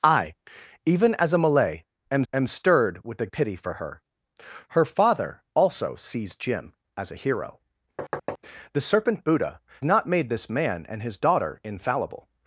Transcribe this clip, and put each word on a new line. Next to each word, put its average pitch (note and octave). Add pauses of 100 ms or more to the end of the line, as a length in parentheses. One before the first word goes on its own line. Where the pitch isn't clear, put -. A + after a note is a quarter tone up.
I, A#2 (500)
even F#3
as E3
a F3
Malay, C3+ (260)
am C#3
am C3
stirred A2+
with -
a A2
pity A2
for F2
her. D2+ (720)
Her E3
father, D#3 (140)
also, B2
sees -
Jim F#2 (240)
as G2
a F2
hero. A#2+ (1120)
The C#3+
serpent G#3+
Buddha C3+ (240)
not E3
made E3
this A2+
man A2
and G#2+
his A2+
daughter C#3
infallible. G#2+ (180)